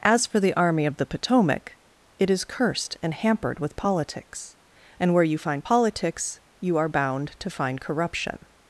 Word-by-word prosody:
As 230 +3 +6
for 215 - +1
the 190 -3 +3
Army 170 -3 +3
of 150 -1 -1
the 140 - -1
Potomac, 250 - +1 0.4
it 195 -1 +2
is 190 -1 +3
cursed 245 -3 -1
and 165 -1 -1
hampered 220 +7 0
with 150 0 -5
politics, 185 -8 -4 0.4
and 180 -1 +3
where 175 0 +6
you 155 -1 +1
find 150 -3 -4
politics 215 -5 +1 0.2
you 180 -3 0
are 155 +1 +1
bound 140 -1 -1
to 195 - -6
find 135 -6 -4
corruption. 165 +3 -3
170 Hz, 170 wpm, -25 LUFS, 150-200 Hz, 0.4 s, As